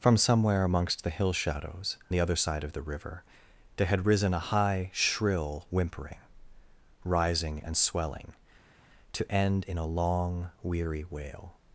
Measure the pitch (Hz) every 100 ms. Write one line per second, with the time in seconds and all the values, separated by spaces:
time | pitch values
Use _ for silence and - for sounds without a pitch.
0 | 123 113 - 117 110 98 95 90 90 -
1 | 87 - 95 87 - 73 78 80 95 -
2 | - 90 87 85 - 76 76 - 76 71
3 | - 80 - - - - - - 90 95
4 | 98 104 98 87 - 107 101 95 92 -
5 | - - 107 92 73 73 - 92 85 -
6 | 71 - - - - - - - - _
7 | 90 87 85 82 82 76 80 76 - 87
8 | 80 - - - _ - - - - -
9 | - - - 98 98 98 92 85 80 85
10 | 87 90 87 87 90 - 90 85 82 78
11 | 76 73 73 - 82 - _